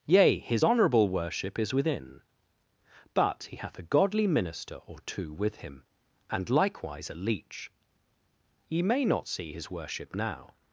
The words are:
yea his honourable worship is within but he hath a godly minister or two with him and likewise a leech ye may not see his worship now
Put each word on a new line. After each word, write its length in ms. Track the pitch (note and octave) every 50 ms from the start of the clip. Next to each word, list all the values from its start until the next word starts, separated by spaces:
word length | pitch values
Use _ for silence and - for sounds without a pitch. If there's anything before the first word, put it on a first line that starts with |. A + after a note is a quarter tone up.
| _
yea 340 | - E3 G3+ F#3+ D3+ G#2 E2+
his 260 | - - A#2 A2 -
honourable 460 | G#3 A#3+ A#3+ G#3 D#3 B2 A2+ G#2+ F#2+
worship 500 | F#2 F2+ E2+ E2+ - - - F#2 - -
is 140 | A2 G2+ B2+
within 480 | C3+ C#3 D#3+ C#3 D#2 C2 C2 C2+ C#2 _ _ _ _ _ _ _ _ _ _ _ _ _ _ - - - _ _
but 360 | G3+ D3+ F#2+ - _ - -
he 60 | -
hath 240 | - - F#2 - -
a 40 |
godly 440 | E2+ - - C#3+ F#3+ F#3+ G3 A3 G#3+
minister 500 | G3 D#3+ A#2+ F#2 E2 D#2+ - - - D2+ C#2+ _
or 120 | - E2 D2+ _
two 260 | - - - F2+ D#2
with 240 | D2+ E2 G#2 G#2+ -
him 280 | - - D#2 C#2 C2+ _ _ _ _ _ _ _ _ _ _
and 200 | - F#2 F#2 G#2+
likewise 580 | B2 D3 F#3+ G3+ - - - D#2 D2 D2+ D#2+ -
a 60 | D2+
leech 560 | E2 F#2 G#2+ A2 D#2+ _ _ - - - - _ _ _ _ _ _ _ _ _ _ _ _ _ _ _ _ _ _ _ _
ye 140 | E3 E3
may 220 | F3 G3 A#3 C#4 C#4
not 240 | G#3+ C3 F2 E2 -
see 240 | - - F2 D#2
his 200 | D2 E2+ D#2 -
worship 460 | F2+ E2+ D#2 D2+ - - D2 _ -
now 380 | G2 A2 A2 D#2+ C2 C2 - _ _ _ _